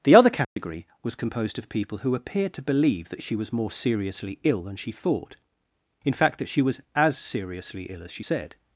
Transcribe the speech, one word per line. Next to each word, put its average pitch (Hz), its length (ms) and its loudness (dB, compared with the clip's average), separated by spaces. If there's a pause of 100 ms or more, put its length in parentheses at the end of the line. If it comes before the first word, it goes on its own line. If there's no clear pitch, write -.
The 143 120 8
other 240 160 10
category 90 560 -6 (160)
was 117 120 -4
composed 113 440 -4
of 107 100 -14
people 104 300 -4
who 127 160 0
appeared 196 380 -4
to - 80 -10
believe 135 480 2
that - 140 -10
she - 120 -4
was 107 180 -4
more 113 180 -2
seriously 101 720 -4
ill 113 200 2
than 98 120 -8
she 113 160 -10
thought, 123 440 -4 (680)
in - 100 0
fact - 260 2
that - 100 -6
she - 120 0
was 131 200 0 (140)
as 147 220 2
seriously 92 680 -8
ill 90 180 -12
as 87 100 -14
she - 120 -14
said. 98 380 -6 (180)